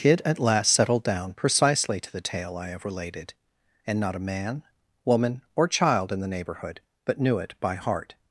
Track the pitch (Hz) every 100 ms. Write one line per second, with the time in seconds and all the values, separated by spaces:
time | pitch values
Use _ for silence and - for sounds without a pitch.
0 | 143 175 156 160 120 107 101 - 110 120
1 | 117 92 92 - 139 - 143 139 - 98
2 | - 95 - 95 87 90 90 90 104 92
3 | 87 85 85 - _ _ _ _ - 107
4 | 101 92 95 95 101 143 _ _ _ _
5 | - 117 120 127 _ - 170 - 165 113
6 | 92 98 95 92 87 82 87 85 _ _
7 | - - 131 107 92 - 92 92 113 92
8 | - - _